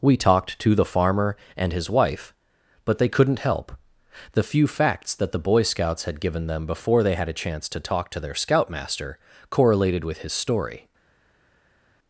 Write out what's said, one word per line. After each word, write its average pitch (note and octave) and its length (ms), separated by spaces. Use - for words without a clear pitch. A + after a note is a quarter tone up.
We B2+ 160
talked F#2 420
to G#2+ 140
the G2 120
farmer G2 520
and F2+ 160
his E2 180
wife, G2+ 440
but A2 120
they B2 100
couldn't C3 320
help. F#2+ 320
The - 120
few D3 240
facts - 460
that F#2+ 180
the F#2 80
boy G2 220
scouts E2+ 440
had D#2+ 140
given E2 280
them D#2+ 180
before A2+ 380
they G2 100
had E2+ 160
a E2+ 40
chance D#2+ 360
to F2+ 100
talk F2+ 320
to - 80
their D2 160
scoutmaster D#2 840
correlated G2 520
with D#2+ 160
his - 140
story. D2 540